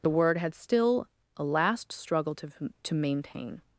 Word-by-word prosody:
The 160 - +3
Word 165 +1 +4
had 165 -1 -3
still 240 +3 +2 0.3
a 145 - -5
last 160 +10 +2
struggle 155 -2 -1
to 145 0 -9
to - - -3
maintain. 145 -2 -3
160 Hz, 160 wpm, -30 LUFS, 150-170 Hz, 0.3 s, Word